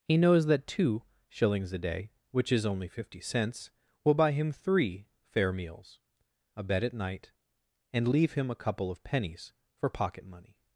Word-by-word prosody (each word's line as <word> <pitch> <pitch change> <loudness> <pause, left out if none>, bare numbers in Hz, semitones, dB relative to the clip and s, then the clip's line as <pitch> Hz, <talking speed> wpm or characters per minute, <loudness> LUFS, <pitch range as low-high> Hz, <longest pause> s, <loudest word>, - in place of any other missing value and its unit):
He 160 - +5
knows 170 -1 +7
that 145 -3 +3
two 120 - +1 0.3
shillings 100 -4 +1
a - - -2
day, 90 +4 -5 0.2
which 130 0 0
is 115 -3 +3
only 95 -3 -2
fifty - - -11
cents, 115 0 -3 0.3
will 150 0 +6
buy 155 0 +6
him 150 +2 0
three 130 - 0 0.2
fair 95 -1 +1
meals, 85 -3 -10 0.6
a 105 - -6
bed 95 +1 0
at 120 0 -1
night, 95 -4 -7 0.6
and 120 0 +1
leave 155 +6 +4
him 140 -4 -1
a 120 - -3
couple 100 -4 -3
of 90 - -12
pennies 95 - -4 0.2
for - - -1
pocket - - -4
money. 90 -2 -20
115 Hz, 180 wpm, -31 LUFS, 95-145 Hz, 0.6 s, knows